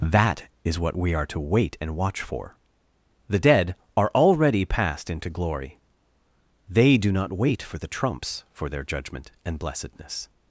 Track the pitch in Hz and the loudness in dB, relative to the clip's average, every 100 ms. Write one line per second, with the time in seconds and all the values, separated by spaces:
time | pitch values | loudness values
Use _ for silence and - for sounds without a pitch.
0 | 80 104 110 80 - _ 85 82 82 - | 4 4 4 0 -10 _ -4 -2 -2 0
1 | 90 82 73 82 73 104 104 - 80 80 | 0 0 -2 -6 0 2 2 -4 -8 -2
2 | 95 - - 60 50 _ _ _ _ _ | -4 -4 -8 -8 -10 _ _ _ _ _
3 | _ _ - 98 143 131 87 - _ - | _ _ -4 2 6 4 2 -6 _ -2
4 | 101 - 170 165 151 107 92 - 92 71 | 2 4 4 6 4 2 0 0 -2 -4
5 | - 78 90 82 85 73 65 - _ _ | -8 -8 -6 -4 -4 -4 -8 -16 _ _
6 | _ _ _ _ _ _ - 92 131 127 | _ _ _ _ _ _ -2 4 6 6
7 | 101 95 95 90 135 131 - 80 - - | 4 0 -2 -2 -2 -2 -6 -10 -10 -4
8 | 131 71 - - _ - 73 69 71 73 | -4 -4 -8 -10 _ -10 -8 -6 -6 -8
9 | 69 67 - _ 87 76 80 - - - | -8 -14 -16 _ -10 -6 -6 -8 -12 -14
10 | - - - _ _ | -12 -12 -12 _ _